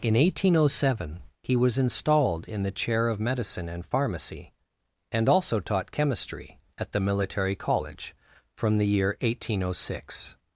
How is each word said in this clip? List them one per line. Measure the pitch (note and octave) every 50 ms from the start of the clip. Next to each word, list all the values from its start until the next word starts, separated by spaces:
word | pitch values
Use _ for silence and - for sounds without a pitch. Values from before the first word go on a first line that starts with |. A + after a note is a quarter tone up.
In | - A#2 G#2+
eighteen | A#2 D3+ F#3 F3+ - - F#3+ F3
oh | D#3+ D3+
seven, | C#3+ - - - C3+ B2 G2+ F2 D2+ D#2+ F2 - - _ _ _
he | - B2+
was | A#2+ B2 B2+ G#2+
installed | C3 C3 B2 - - - D3+ D3+ D#3 C3+ G2+ E2+ E2 E2
in | - G#2+ G2+ G2
the | G2
chair | F#2+ - - A#2 A2+ A2+ A#2
of | A#2 A2+ G2
medicine | A2 A#2+ C3 B2+ A2 - - F#2+ E2+ E2+
and | E2+ F2 E2+
pharmacy, | - - C3+ C#3+ B2 F2+ E2 - - F#2 F#2+ - - _ _ _ _ _ _ _ _ _ _ _ _
and | - A2+ A2+ B2
also | D3+ F#3+ - - A#2 G#2
taught | - - G#2+ F#2+ F#2 -
chemistry | - - D3+ D3 A#2 - - - - D2 D2 - - - _ _ _ -
at | F#2 -
the | - G#2
Military | F#2+ G2+ G2 G2+ G2 - - G#2 F#2+ F#2+ G2+
College | - - - C3 F#2+ D2 D2+ - - - - - _ _ _ - - _ _ _
from | - - A2 G#2+
the | G#2 G#2
year | G2+ G#2 G2 F#2+ G2 G#2 _
eighteen | - A#2 A#2+ - - - A2 F#2+
oh | F#2 F2+ F2+
six. | - - - - - - - - - - - - _ _ _ _